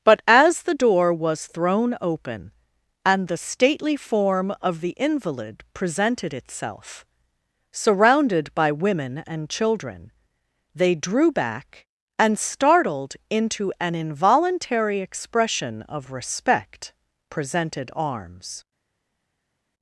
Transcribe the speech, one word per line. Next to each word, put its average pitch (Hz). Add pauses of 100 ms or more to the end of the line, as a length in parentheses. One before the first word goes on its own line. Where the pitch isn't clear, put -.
But 214
as 285
the 349
door 185
was 160
thrown 208
open, 131 (520)
and 190
the 170
stately -
form 196
of 170
the 175
invalid 170 (100)
presented 196
itself, - (680)
surrounded 214
by 156
women 151
and 156
children, 143 (640)
they 180
drew 214
back, 123 (320)
and 214
startled 233 (140)
into 214
an 175
involuntary 208
expression 160
of 131
respect - (360)
presented 156
arms. 104 (1160)